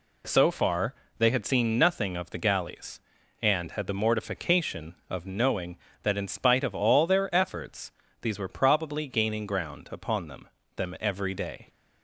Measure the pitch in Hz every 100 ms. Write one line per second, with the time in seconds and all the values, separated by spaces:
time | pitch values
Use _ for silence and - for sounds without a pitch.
0 | _ _ - 131 151 - 101 87 110 -
1 | _ _ 113 123 - 127 117 113 170 -
2 | 98 90 85 90 107 98 85 - - -
3 | _ _ _ _ 107 95 87 - 98 98
4 | 110 113 - 95 - 180 - - 78 -
5 | _ 90 90 95 135 107 87 87 - _
6 | 107 101 101 - 123 127 131 95 104 131
7 | 165 190 196 180 190 82 71 - - _
8 | _ _ 113 101 95 - 131 151 156 147
9 | 147 120 110 107 104 95 78 73 - 87
10 | - 107 80 69 - _ _ - 90 87
11 | 104 95 95 95 90 57 - _ _ _